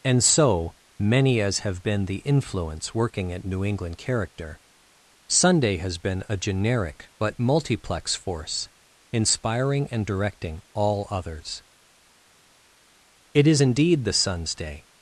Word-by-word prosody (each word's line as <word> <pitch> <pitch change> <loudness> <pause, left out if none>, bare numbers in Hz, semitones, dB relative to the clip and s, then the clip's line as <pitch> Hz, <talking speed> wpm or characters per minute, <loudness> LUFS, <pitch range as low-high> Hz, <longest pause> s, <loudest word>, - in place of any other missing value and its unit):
And 125 -3 +3
so, 100 - +5 0.2
many 120 +3 +3
as 100 -2 +1
have 90 -3 -6
been 100 -3 -1
the 95 +1 -5
influence 95 - -2
working 110 -5 -2
at 90 +2 -10
New 95 0 -4
England 90 -4 -5
character, 120 -6 -6 0.7
Sunday 160 - +5
has 90 -2 -5
been 95 +2 -4
a 105 - -3
generic 100 - -2
but 110 +2 -3
multiplex 130 -1 0
force, - - -5 0.4
inspiring 125 +5 +1
and 110 -3 -3
directing 95 -5 -5
all 105 -1 -1
others. 85 -5 -8 1.7
It 145 0 +6
is 155 -2 +6
indeed 145 +2 +4
the 100 - -2
Sun's 85 -3 +1
day. 75 -2 -12
105 Hz, 130 wpm, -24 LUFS, 95-125 Hz, 1.7 s, It